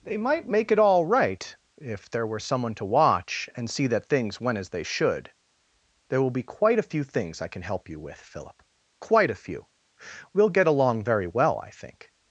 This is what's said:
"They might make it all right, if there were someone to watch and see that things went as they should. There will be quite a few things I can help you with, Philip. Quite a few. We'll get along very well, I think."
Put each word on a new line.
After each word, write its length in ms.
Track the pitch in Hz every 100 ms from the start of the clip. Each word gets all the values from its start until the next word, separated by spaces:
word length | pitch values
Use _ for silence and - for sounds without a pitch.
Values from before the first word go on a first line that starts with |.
"They 140 | - 214
might 300 | 233 320 -
make 240 | 208 220
it 80 | 214
all 260 | 214 180
right, 500 | 165 247 113 95 - - _ _
if 320 | 139 101 -
there 160 | 117
were 140 | 110 107
someone 340 | - 131 117
to 100 | 107
watch 640 | 98 127 151 90 - - -
and 140 | - 117
see 180 | - 135
that 180 | 110
things 360 | - 139 107 -
went 160 | 120 107
as 120 | 92
they 140 | -
should. 480 | 78 - 151 76 - _ _ _ _ _ _ _ _
There 120 | 131
will 100 | 131
be 120 | 127
quite 360 | 120 - 214 233
a 40 |
few 200 | - 156
things 380 | 139 131 87 80
I 60 | 85
can 140 | 95
help 260 | 90 95 -
you 120 | 78
with, 180 | 76 -
Philip. 460 | - - 69 - _ _ _ _
Quite 300 | - 220 170
a 60 |
few. 320 | 101 - 69 - _ _ _ - - -
We'll 160 | 185 208
get 180 | 185 165
along 360 | 143 127 113
very 240 | 107 110 87
well, 320 | 113 151 92
I 100 | -
think." 420 | - - _ - _ _